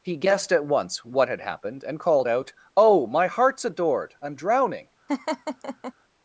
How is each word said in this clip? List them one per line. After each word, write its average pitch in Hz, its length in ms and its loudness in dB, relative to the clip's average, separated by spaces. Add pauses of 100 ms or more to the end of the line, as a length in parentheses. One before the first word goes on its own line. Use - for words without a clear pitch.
He 175 140 -6
guessed 190 340 0
at 156 140 2
once 120 400 -2
what 123 240 2
had 104 120 -6
happened, 101 420 -10
and 156 160 -10
called 143 280 2
out, 123 280 -2 (240)
"Oh! 196 280 6
my 151 220 0
heart's 254 400 0
adored! 147 560 -2
I'm 143 140 -10
drowning! 190 540 -2 (1400)